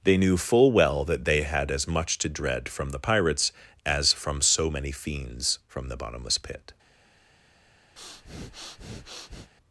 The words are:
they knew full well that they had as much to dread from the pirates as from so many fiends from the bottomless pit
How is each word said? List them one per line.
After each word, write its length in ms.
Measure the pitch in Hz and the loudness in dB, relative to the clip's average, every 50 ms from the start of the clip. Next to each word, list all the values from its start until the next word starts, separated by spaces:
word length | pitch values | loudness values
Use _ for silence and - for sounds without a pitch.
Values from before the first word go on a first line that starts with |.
| _ | _
they 140 | 98 98 | 6 6
knew 180 | 92 95 92 92 | 6 6 4 4
full 360 | 87 - - 120 117 131 135 | 2 2 4 6 8 8 8
well 340 | 117 98 80 69 71 71 71 | 8 6 6 6 4 -2 0
that 200 | 80 82 69 - | 0 -2 0 0
they 180 | 80 76 76 73 | 2 2 2 0
had 260 | 73 78 71 71 71 | 0 -2 -2 -2 -2
as 180 | 71 69 - | -2 -4 -2
much 300 | - 82 82 80 - - - | -2 -2 -2 -2 -2 -4 -4
to 100 | - 78 | -4 -6
dread 380 | 76 73 71 69 64 60 64 | -4 -4 -4 -2 -2 -4 -6
from 220 | - - - 71 69 | -8 -8 -8 -6 -6
the 100 | 69 67 | -6 -4
pirates 520 | - - 110 107 90 80 76 - - - - - - - _ _ _ | -2 2 2 4 4 2 2 2 -2 -2 -4 -8 -20 -20 _ _ _
as 280 | 73 73 71 71 - - | -2 -2 2 2 2 2
from 280 | - - 76 73 71 | 2 -2 -4 -2 2
so 300 | 67 - - - 80 80 | 2 2 4 4 2 -2
many 200 | 76 71 69 71 | -2 -4 -6 -6
fiends 680 | 69 - - 78 73 71 64 60 58 60 60 - - - _ | -8 -8 -8 -6 -6 -6 -8 -10 -10 -4 -4 -4 -4 -4 _
from 220 | _ - 67 65 64 | _ -12 -10 -8 -8
the 80 | 62 | -8
bottomless 420 | 65 65 - 58 60 60 57 - - | -8 -10 -10 -10 -12 -6 -4 -4 -4
pit 340 | - - - - _ - - _ _ _ _ _ _ _ _ _ _ _ _ _ _ _ _ _ _ _ _ _ _ _ _ - - - - - _ - - - - - - - - - - - - - - - - - - - - - - - - _ _ _ _ _ | -4 -10 -14 -14 _ -20 -20 _ _ _ _ _ _ _ _ _ _ _ _ _ _ _ _ _ _ _ _ _ _ _ _ -20 -18 -18 -18 -20 _ -16 -14 -14 -14 -14 -16 -16 -16 -18 -16 -16 -16 -14 -14 -14 -14 -16 -18 -18 -16 -16 -18 -18 -18 _ _ _ _ _